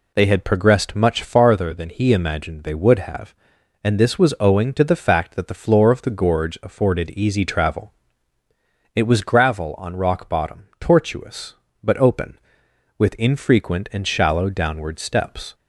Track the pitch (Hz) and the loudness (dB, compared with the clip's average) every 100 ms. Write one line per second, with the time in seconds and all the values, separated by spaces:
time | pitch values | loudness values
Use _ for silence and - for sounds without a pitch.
0 | _ - 101 98 - 98 104 104 - 104 | _ 0 2 2 0 0 4 2 0 0
1 | 117 - - 123 120 104 85 80 85 - | 0 0 0 4 4 2 -2 -8 -12 -4
2 | 127 104 82 76 - 78 78 80 101 117 | 0 2 0 -6 -10 -12 -10 -2 2 2
3 | 87 - - _ _ _ _ _ 104 104 | 0 -12 -16 _ _ _ _ _ -2 2
4 | 117 - 170 - 101 98 120 135 151 180 | 0 2 0 2 2 2 0 -2 0 0
5 | - 85 95 - 92 - - 107 107 123 | 2 0 0 -10 -10 -10 0 4 4 2
6 | - 98 90 80 82 - - - 101 87 | -4 -2 0 0 -4 -8 -18 -4 -2 -2
7 | 85 92 104 101 92 - 80 - - _ | -4 -4 -4 -2 -2 0 -2 -4 -16 _
8 | _ _ _ _ _ _ _ _ _ - | _ _ _ _ _ _ _ _ _ -4
9 | 113 117 - 120 131 101 78 - 90 90 | 2 0 2 2 2 -2 -10 -10 -12 -4
10 | 92 90 - 82 78 - - _ - 170 | -2 -2 -4 -4 -4 -10 -20 _ 2 2
11 | - - - - - _ _ _ 107 - | 2 -14 -14 -16 -16 _ _ _ -4 2
12 | 127 - - - _ _ _ _ _ _ | 2 2 -10 -14 _ _ _ _ _ _
13 | 104 - 113 139 - 117 - 90 - 101 | -2 0 -2 -2 2 2 2 -6 -6 -8
14 | 95 - 85 82 95 98 80 78 78 80 | -6 0 0 0 -2 -2 -4 -4 -10 -10
15 | - 117 - - - _ | -4 -4 -4 -12 -18 _